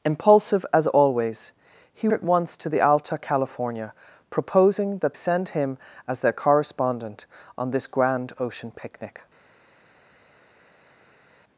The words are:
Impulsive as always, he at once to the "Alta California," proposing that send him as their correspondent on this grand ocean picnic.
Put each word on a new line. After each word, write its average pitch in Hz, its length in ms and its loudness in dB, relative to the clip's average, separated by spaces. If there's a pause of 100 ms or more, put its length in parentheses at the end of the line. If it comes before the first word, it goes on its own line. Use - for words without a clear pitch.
Impulsive 208 680 4
as 156 140 2
always, 120 640 0 (400)
he - 180 -4
at - 100 -2
once 175 340 0
to - 140 -8
the 147 100 -2
"Alta 147 380 2
California," 120 720 -4 (380)
proposing 196 680 0
that 151 180 -4
send 180 360 -2
him 135 280 -4 (300)
as 127 140 -6
their 117 120 2
correspondent 127 920 0 (280)
on 127 140 -4
this 131 160 -2
grand 127 520 -2
ocean 117 320 -8
picnic. - 540 -16 (2250)